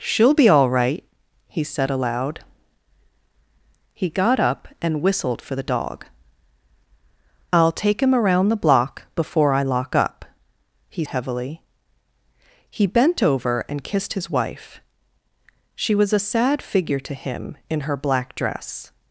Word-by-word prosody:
"She'll 235 +5 +5
be 285 -7 +7
all 140 -6 +7
right," 125 +5 0 0.4
he 160 - -3
said 145 -3 -2
aloud. 130 +2 -2 1.5
He 185 - -3
got 205 +10 +2
up - - 0
and 160 -3 -2
whistled 185 - 0
for 135 - -6
the 135 - -6
dog. - - -4 1.5
"I'll 165 -1 +6
take 210 +6 -1
him 265 -1 +4
around 195 -4 +3
the 225 - +2
block 140 - +2
before 155 -3 +2
I 135 - +2
lock 130 -1 -2
up," - - 0 0.6
he 165 - -4
heavily. 130 +3 -5 1.1
He 205 - +1
bent 240 - +3
over 125 -5 +1
and 145 -1 -5
kissed 200 +6 -3
his 195 -4 -4
wife. - - -4 0.9
She 215 - 0
was 205 0 +3
a 210 - +3
sad 235 +7 +2
figure 160 -8 -1
to 140 - -8
him 135 +2 -8
in 155 -2 -2
her 145 - -1
black 130 -2 -2
dress. - - -5
155 Hz, 140 wpm, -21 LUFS, 135-205 Hz, 1.5 s, be